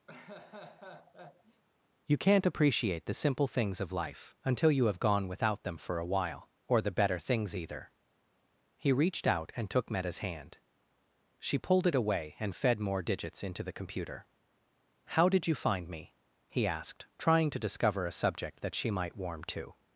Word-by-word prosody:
"You 150 -1 +3
can't 195 +2 +5
appreciate 130 - +2
the 105 - -2
simple 140 +1 +2
things 110 -7 -1
of 95 -1 -5
life 85 -2 -6
until 135 +5 +4
you 135 -4 +3
have 100 -4 -1
gone 100 -3 +2
without 105 +3 -1
them 85 - -5
for 85 +3 -4
a 85 - -4
while. 90 -1 -2 0.2
Or 120 -3 +4
the 105 - -2
better 95 0 +2
things 105 -1 -1
either." 85 -4 -8 0.8
He 140 - +1
reached 155 +8 +2
out 80 -2 +1
and 115 -5 -4
took 125 +3 0
Meta's 90 -1 -1
hand. 85 -8 -7 0.8
She - - 0
pulled 185 0 +3
it 170 - +3
away 105 - 0
and 105 -4 -3
fed 120 -5 +2
more 95 -2 -2
digits - - -3
into - - -5
the - - -7
computer. - - -8 0.8
"How 165 +2 +5
did 190 -3 +3
you 165 - +3
find 90 - -1
me?" 80 -4 -12 0.3
he - - 0
asked, - - -4
trying 160 -2 +4
to - - -3
discover 100 -5 +1
a - - -5
subject - - -1
that - - -3
she - - +2
might 90 -4 -3
warm 85 -5 -7
to. - - -9
105 Hz, 170 wpm, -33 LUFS, 90-135 Hz, 0.8 s, can't